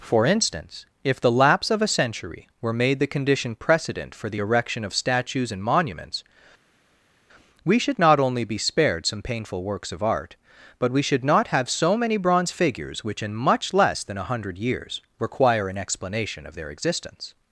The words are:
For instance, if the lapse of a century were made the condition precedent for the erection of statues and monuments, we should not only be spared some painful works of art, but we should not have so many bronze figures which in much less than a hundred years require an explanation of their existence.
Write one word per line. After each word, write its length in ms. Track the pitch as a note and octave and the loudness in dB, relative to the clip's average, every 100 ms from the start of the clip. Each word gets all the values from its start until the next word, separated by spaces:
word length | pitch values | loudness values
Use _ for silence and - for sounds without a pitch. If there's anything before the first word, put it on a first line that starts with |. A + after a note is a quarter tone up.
For 240 | - A#2 | 2 4
instance, 600 | A#2+ A3 - E2 F2 - - _ | 4 2 0 -4 -12 -18 -20 _
if 180 | C#3 C3 | -2 2
the 100 | B2+ | 2
lapse 380 | A#2+ C#3 F#3 - | 6 6 4 2
of 120 | G#3+ | 0
a 60 | G#3+ | 0
century 640 | - B2+ - F2+ - _ _ | 0 -2 -4 -10 -14 _ _
were 140 | A#2 | -4
made 260 | A#2 B2+ C#3 | 0 2 2
the 80 | C#3+ | 0
condition 480 | D3 C3+ C3+ B2 | 0 0 0 0
precedent 600 | A2 - D#3+ - F2+ C2+ | -4 2 2 2 -8 -10
for 140 | - G#2+ | -10 -6
the 120 | G#2 | -4
erection 460 | G2+ A#2+ - A#2+ | 2 2 0 -6
of 100 | G#2 | -4
statues 560 | - - B2+ B2 C3+ A#2+ | -4 0 -2 -2 -4 -4
and 120 | G2 | -4
monuments, 600 | G#2+ D#3 D3+ D2+ C#2 - _ _ - _ _ _ _ _ _ _ _ - _ _ | 0 2 0 -6 -10 -10 _ _ -20 _ _ _ _ _ _ _ _ -20 _ _
we 160 | D#3 A#3 | 2 2
should 200 | - C4+ | 2 4
not 200 | E3 D3 | 6 6
only 240 | C3 B2 | 4 0
be 140 | A2 G#2+ | -4 -4
spared 480 | - - C#3+ E2+ | 0 2 2 2
some 160 | - G#2 | -4 -6
painful 420 | - A#2 G#2+ F#2 | -6 -8 -6 -6
works 280 | F#2 G2 - | -4 -6 -8
of 120 | E2 | -2
art, 320 | G#2+ E2+ D2+ - _ - - _ | 0 0 -4 -18 _ -20 -20 _
but 120 | B2 | 0
we 120 | C3 | 0
should 200 | C#3+ C3+ | 2 0
not 240 | C3 F3 A#3+ | 2 2 2
have 220 | D3 B2+ | -2 -2
so 260 | - E3 | 0 0
many 220 | A3 A#3 A3 | 2 0 0
bronze 340 | F3+ F3+ F3+ | 2 2 0
figures 520 | - E3+ G2+ C#2 C#2 | 0 0 0 -10 -8
which 200 | A2 G2 | -8 -6
in 120 | G#2 | -6
much 380 | A2 C#3 G#3 - | -2 0 0 2
less 300 | F#3 E3 F2 | 2 2 0
than 140 | - F#2+ | -6 -8
a 80 | |
hundred 320 | F#2 A#2+ G2+ F2+ | -4 -4 -4 -4
years 440 | A#2+ G2+ - - _ _ | -4 -4 -6 -14 _ _
require 500 | A2+ - B2+ A2+ F#2+ | -6 4 4 4 0
an 80 | F#2+ | -4
explanation 680 | G2 - F#2 G#2+ G#2 - | -6 -6 -4 -4 -4 -8
of 100 | D2 | -12
their 160 | E2 D2+ | -10 -10
existence. 640 | D2+ D#3+ E3+ - - - _ _ | -4 -4 -4 -8 -16 -18 _ _